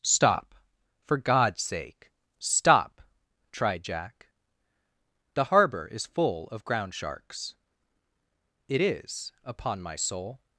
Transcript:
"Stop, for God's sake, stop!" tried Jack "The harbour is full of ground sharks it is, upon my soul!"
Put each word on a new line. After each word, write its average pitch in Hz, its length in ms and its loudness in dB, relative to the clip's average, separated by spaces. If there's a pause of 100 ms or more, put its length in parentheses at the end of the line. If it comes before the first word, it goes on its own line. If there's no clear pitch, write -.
"Stop, - 520 2 (500)
for 147 120 0
God's 123 440 2
sake, - 500 -8 (280)
stop!" - 600 4 (500)
tried 95 340 -2
Jack 90 460 -10 (1040)
"The 139 100 0
harbour 127 440 2
is - 200 -10
full 98 420 -2
of 113 160 -12
ground 104 300 -4
sharks - 600 -10 (1120)
it 135 140 0
is, - 520 -4 (120)
upon 113 380 -6
my 82 140 -10
soul!" 98 440 -8 (180)